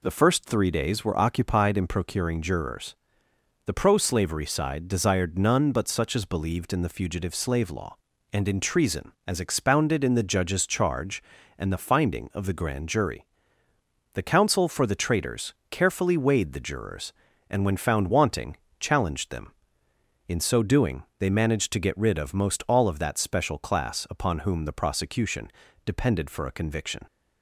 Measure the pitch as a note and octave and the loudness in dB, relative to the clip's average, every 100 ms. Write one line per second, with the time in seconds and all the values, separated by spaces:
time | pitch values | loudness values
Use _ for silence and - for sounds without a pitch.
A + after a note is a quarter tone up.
0 | F#2 - E3 - - G#2+ F#2+ D#2+ C#2+ G#2+ | -6 4 4 4 0 2 4 2 0 0
1 | A2 - A2 - A#2 A2 G2+ G2+ F#2 G#2 | 0 2 2 2 2 4 4 2 0 -2
2 | F2 G2+ E2+ E2 E2 F2 C2+ G#1+ - - | -2 -2 -2 -2 -2 -2 -2 -8 -14 -18
3 | _ _ _ _ _ _ - - F#3+ G3+ | _ _ _ _ _ _ -8 2 4 4
4 | - A#2+ F2+ D#2 D2 - C#2 C#2+ F2 F#2+ | 4 2 2 -2 -4 -4 -4 -6 -4 0
5 | G#2+ F#2+ F2+ F2 G#2 C3 D3 A#2 - - | 2 2 0 2 2 4 2 0 -2 -2
6 | A2+ B2 G2 E2+ D#2+ E2+ E2+ F#2 F2 - | -2 -2 -2 -4 -2 -4 -4 -2 -2 -4
7 | F2+ E2+ F2 - - B2 F#2 D2 - - | -4 -4 -6 -6 -2 -2 -2 -6 -14 -18
8 | _ _ _ G2+ G2 G2 - F3+ C3 D#2+ | _ _ _ -2 0 0 0 2 2 0
9 | - _ - F2 F2 - - C#3+ D#3 D#3+ | -8 _ -8 -6 -4 -2 2 4 4 2
10 | C3 A#2+ G2 G2 F2 F#2+ - - F#2 B1+ | 4 2 2 0 0 -2 -2 0 0 0
11 | F#2 - _ - - _ F#2+ F2+ - C#3 | -6 -10 _ -20 -20 _ -2 -2 2 2
12 | C3+ B1+ - - F#2+ E2+ E2 C2+ E2 A2 | 2 -2 -8 -6 -4 -2 -4 -4 -4 -2
13 | F#2 A1 _ _ _ _ _ _ _ _ | -2 -4 _ _ _ _ _ _ _ _
14 | _ - - E3 G#3 - F3 - A#2+ G2+ | _ -8 2 4 4 2 0 2 0 0
15 | - A2 C2+ A1+ - _ _ - F3+ - | 0 0 -2 -10 -12 _ _ 0 0 2
16 | F3+ E3+ C3 C#3 D#2+ C2+ B1 C2 G1+ G1+ | 0 2 4 2 2 -6 -8 -10 -10 -12
17 | - _ _ _ _ G2 G2 G2 - A2 | -14 _ _ _ _ -2 0 2 2 2
18 | F#2 B2 C#3+ - A#1 D#2 _ _ - D3 | 4 4 4 0 -8 -14 _ _ 0 2
19 | F2+ C#2 - B1 G1+ _ _ _ _ _ | 2 -4 -8 -10 -12 _ _ _ _ _
20 | _ _ - E2+ - B2 G#2 C#3+ F#2 C2 | _ _ -6 -4 2 2 6 4 4 -2
21 | - _ G2 G2+ A2+ A2 - G#2 F#2+ - | -12 _ 2 4 4 2 0 0 -2 0
22 | A2 E2 C#2+ F#2+ G2 - - B2 A2 D2 | 0 0 -2 0 0 -2 2 4 4 0
23 | D#2 - - F2+ - D2+ - F#2+ A#1+ - | -4 -4 -4 -4 -4 -8 -2 -2 -2 -8
24 | - - F#2+ E2 G#2 E2+ D2+ - D#2 - | -10 -4 -2 0 0 -2 -4 -2 -4 -2
25 | E2 - G#2+ - G#1+ _ - _ - - | -6 -4 -4 -4 -10 _ -20 _ -8 -2
26 | B2+ F#2 C#2+ - C2+ - D#2+ D2 - - | 0 0 -2 -6 -8 -6 -6 -6 -8 -12
27 | - _ _ _ | -14 _ _ _